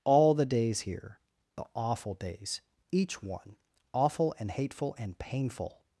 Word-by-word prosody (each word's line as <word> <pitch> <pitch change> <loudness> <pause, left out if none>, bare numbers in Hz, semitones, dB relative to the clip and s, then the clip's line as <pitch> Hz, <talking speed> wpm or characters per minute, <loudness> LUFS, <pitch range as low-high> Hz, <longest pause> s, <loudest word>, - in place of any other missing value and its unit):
All 150 +3 +9
the 145 -2 +3
days 115 -4 +2
here, 95 -3 -9 0.4
the - - -7
awful 115 -3 -2
days, 100 +2 -5 0.3
each 185 +1 +1
one 100 +1 -10 0.4
awful 150 +5 +4
and 110 -2 -4
hateful 140 +2 -3
and 100 -7 -8
painful. 130 -2 -4
120 Hz, 140 wpm, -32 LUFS, 105-140 Hz, 0.4 s, All